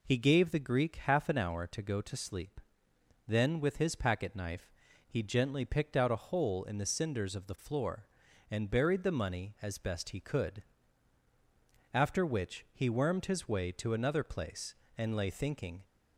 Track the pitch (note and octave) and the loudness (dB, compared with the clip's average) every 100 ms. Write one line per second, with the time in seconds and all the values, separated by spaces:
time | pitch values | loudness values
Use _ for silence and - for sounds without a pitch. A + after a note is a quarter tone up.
0 | - C3 C3 E3 F3 D#3+ B2+ B2 D#3+ - | 2 4 6 6 6 0 2 2 2 0
1 | - C#3+ - C#3+ F2+ E2+ F2 - G#2 G2+ | 2 2 4 0 0 -2 -4 -6 -2 -4
2 | - C3 - F#2 F2 - - _ _ _ | -4 -8 -6 -6 -8 -14 -20 _ _ _
3 | _ _ - A2+ C3 E3 C#3+ - D#3+ - | _ _ 0 2 4 2 0 0 -2 0
4 | B2+ G#2+ F#2+ - E2+ E2+ - _ _ - | 0 0 -2 -6 -6 -6 -10 _ _ -20
5 | _ A#2 G#2 A#2+ C3+ C#3 A#2+ D3+ D3 C#3+ | _ -4 0 0 2 -2 -2 -2 0 2
6 | B2 A2 - F3+ B2+ F#2 - G#2 G2 - | 2 0 0 0 0 0 -2 -4 -2 -2
7 | D#3+ B2+ G2 G2 G2 G2 - D3 G#2 G#2+ | -2 -2 -2 -4 -8 -12 -4 -2 -2 -4
8 | - _ _ - - G#2+ G#2+ A#2+ D#3 F#3+ | -14 _ _ -20 -6 -4 2 4 4 2
9 | F#3+ D3+ G2 F2+ G2 - G#2+ - G#2 F2 | 0 0 0 -2 -8 -8 -8 -6 -6 -4
10 | - F#2+ - C#3+ F2 G#2+ - _ _ _ | -6 -10 -2 -2 -2 -6 -18 _ _ _
11 | _ _ _ _ _ _ _ _ _ B2 | _ _ _ _ _ _ _ _ _ 2
12 | C#3+ - E3+ A2+ F2 - - - B2+ A#2 | 2 2 2 0 -2 -8 -16 -2 0 2
13 | D3+ F#3 - F#3 - G2+ F2+ - A#2 A2 | 2 0 -2 -4 0 0 0 -2 -2 0
14 | B2+ D#3 B2+ - D#2+ - - - _ - | 0 0 -2 -6 -6 -8 -12 -14 _ -6
15 | A2+ G#2+ G2 - C#3+ D3 F2+ F2+ - _ | -2 0 -2 -2 -6 -4 -8 -10 -18 _
16 | _ | _